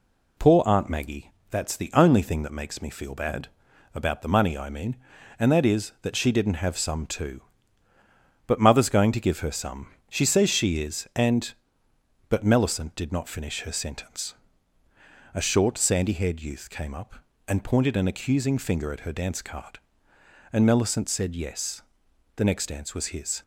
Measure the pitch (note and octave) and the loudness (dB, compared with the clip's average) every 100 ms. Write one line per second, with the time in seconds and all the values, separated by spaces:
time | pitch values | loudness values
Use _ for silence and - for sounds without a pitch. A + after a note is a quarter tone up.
0 | _ _ _ _ D3 E3+ G#2+ G2+ - D2+ | _ _ _ _ 6 6 6 2 2 -6
1 | D2 C#2+ - _ _ G2+ - - F#2 C3+ | -6 -12 -14 _ _ -6 -6 -8 0 4
2 | E3+ A#2 - D#2 D2 D2 D2 - D#2 - | 6 6 2 -4 -4 -8 -10 -10 -10 -10
3 | C#2 C2+ D#2 - - _ _ _ _ - | -12 -6 -6 -6 -10 _ _ _ _ -4
4 | D#2+ D2 D#2 G#2 G2 C#2+ C#2+ D2 G2+ B2+ | -4 -4 2 2 2 -2 -8 -8 -8 -8
5 | _ - - - A2+ E3 B2+ G#2+ - _ | _ -20 -20 -2 2 4 4 2 -2 _
6 | - - B2+ A2+ G#2 D#2 F#2 - - D#2+ | -6 0 2 2 0 0 -2 -4 -6 -6
7 | D2 - D2 C2 _ _ _ _ _ _ | -6 -8 -8 -10 _ _ _ _ _ _
8 | _ _ _ _ - A2 A2 A#2+ A#2 G#2 | _ _ _ _ -2 6 8 8 4 4
9 | G#2 A#2 G2 D#2+ D#2 - C#2 C2+ C#2 _ | 4 2 -2 -2 -6 -6 -10 -12 -16 _
10 | _ - C#3 G3 G3+ - G#2 D#2 D2+ - | _ -2 2 4 2 2 0 0 -4 -8
11 | - - A#2+ A#2+ - - _ _ _ _ | -6 0 2 2 -2 -16 _ _ _ _
12 | _ _ _ A2 G#2 A#2+ G#2+ - D#2+ - | _ _ _ 0 4 4 2 -2 -8 -8
13 | D#2+ E2+ - E2 D2 - E2 - - C#2 | -4 -4 -6 -10 -8 -8 -8 -8 -8 -10
14 | - - - - _ _ _ _ _ _ | -14 -12 -12 -14 _ _ _ _ _ _
15 | - - - F#2+ - G2+ G#2 - - F#2 | -20 -20 -10 -6 0 2 2 2 0 2
16 | F#2 F2 F#2 E2 D2+ C#2 - - D2+ C#2 | 0 0 -2 -4 -8 -12 -14 -10 -8 -10
17 | F#2+ - _ _ - G2 - B2+ C3 G#2+ | -14 -20 _ _ -4 -2 2 2 2 2
18 | F#2 - - C3+ C3 C3+ - E2+ D2 C#2+ | 0 -2 -2 0 0 -2 -2 -2 -2 -6
19 | E2+ D2+ F#2 - - D2 - - _ _ | -8 -6 -4 -6 -10 -14 -14 -20 _ _
20 | _ _ _ - - A2+ A2 A#2+ A2+ - | _ _ _ -20 -4 4 6 4 2 -4
21 | G2 - F#2 E2+ D2+ - - - _ _ | -4 -4 -4 -4 -8 -8 -10 -10 _ _
22 | _ _ _ - G2+ F#2 - D2 D2 F#2+ | _ _ _ 0 0 0 -6 -8 -8 -8
23 | - D#2 - - | -8 -8 -8 -8